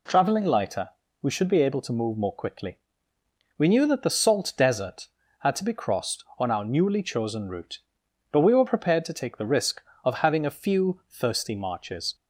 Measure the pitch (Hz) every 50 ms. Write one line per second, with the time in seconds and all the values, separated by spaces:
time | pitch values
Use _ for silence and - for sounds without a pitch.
0 | _ - - 185 185 202 214 220 202 175 131 104 98 - - 98 92 - _ _
1 | _ _ _ _ - 143 - - 190 185 202 170 139 135 143 135 - - 123 117
2 | 117 117 110 110 104 98 - - - 101 _ - - 92 - _ _ _ _ _
3 | _ _ _ _ _ _ _ _ _ _ _ - 151 170 208 254 294 294 285 -
4 | - 165 - - - 226 214 202 180 - - - 131 131 123 110 98 90 - -
5 | - _ _ _ _ _ _ _ - 139 - - 190 226 220 - - - 104 -
6 | - - - - - _ - - 127 120 110 104 104 110 127 156 185 202 202 208
7 | 185 - - 120 110 110 107 110 104 92 92 87 - _ - - _ _ _ _
8 | _ _ _ _ _ _ - 147 151 208 240 262 254 - - 202 - 170 165 165
9 | 165 - 165 - 131 120 - - 110 107 143 123 - - - - _ _ _ _
10 | - 127 120 - - 160 151 160 151 143 - - - 202 196 190 185 185 180 -
11 | _ _ - - - 120 113 - - - 110 101 98 92 87 87 - - 95 85
12 | - - - _ _